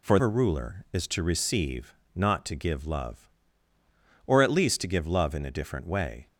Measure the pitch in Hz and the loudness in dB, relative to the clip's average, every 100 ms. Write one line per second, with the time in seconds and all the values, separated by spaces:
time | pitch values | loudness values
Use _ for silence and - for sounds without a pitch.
0 | - 196 123 113 117 76 58 95 - 92 | 6 4 6 2 0 0 -6 -12 -6 -6
1 | - - 85 85 - 110 71 62 - _ | -4 -2 0 0 0 0 -2 -4 -10 _
2 | _ - 101 98 - 71 87 71 76 76 | _ -2 0 0 -4 -4 -4 -4 -4 -6
3 | 62 - _ _ _ _ _ _ _ _ | -6 -12 _ _ _ _ _ _ _ _
4 | _ _ - 135 135 156 151 - 90 90 | _ _ 2 4 6 4 2 0 -2 -2
5 | 78 90 78 76 71 67 - 67 80 98 | 0 0 0 -2 -6 -6 -6 -8 -4 -4
6 | 73 57 - | -4 -8 -18